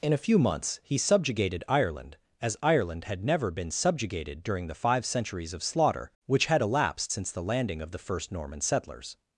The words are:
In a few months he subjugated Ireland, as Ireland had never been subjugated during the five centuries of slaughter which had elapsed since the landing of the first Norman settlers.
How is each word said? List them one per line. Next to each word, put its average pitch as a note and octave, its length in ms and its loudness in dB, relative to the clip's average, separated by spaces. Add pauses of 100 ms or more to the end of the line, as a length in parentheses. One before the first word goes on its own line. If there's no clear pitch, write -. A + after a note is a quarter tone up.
In D3+ 120 4
a C#3 120 0
few A3 140 6
months F#2 440 2
he C#3 140 -2
subjugated G#2+ 720 2
Ireland, D#2 480 0 (240)
as A#2 220 -2
Ireland F#2+ 400 2
had G2 200 -6
never C3+ 280 0
been E2+ 180 -4
subjugated E2+ 720 -2
during F#2 240 -2
the D#2 80 -6
five B2 320 0
centuries F2+ 480 -4
of F2 80 -8
slaughter C#3 500 0 (140)
which C3+ 220 2
had D#3 160 2
elapsed A2+ 500 0
since - 220 -4
the F2+ 100 -6
landing G2+ 380 -2
of D#2 100 -8
the F2+ 80 -8
first - 320 -6
Norman D2+ 300 -8
settlers. - 560 -4 (200)